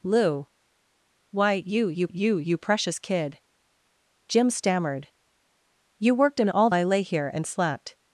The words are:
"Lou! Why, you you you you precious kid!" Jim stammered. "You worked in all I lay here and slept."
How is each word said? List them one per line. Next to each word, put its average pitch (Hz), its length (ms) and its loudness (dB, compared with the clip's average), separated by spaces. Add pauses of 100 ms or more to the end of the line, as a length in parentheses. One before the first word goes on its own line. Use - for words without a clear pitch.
"Lou! 180 440 0 (840)
Why, 202 220 2 (120)
you 214 220 0
you 175 260 -2
you 196 240 0
you 165 200 0
precious - 420 -2
kid!" 160 400 -4 (880)
Jim 247 220 4
stammered. 165 580 -2 (920)
"You 240 160 2
worked 277 260 2
in 208 80 4
all 208 240 2
I 175 120 2
lay 190 200 2
here 151 300 -4
and 160 140 -4
slept." - 500 -4 (160)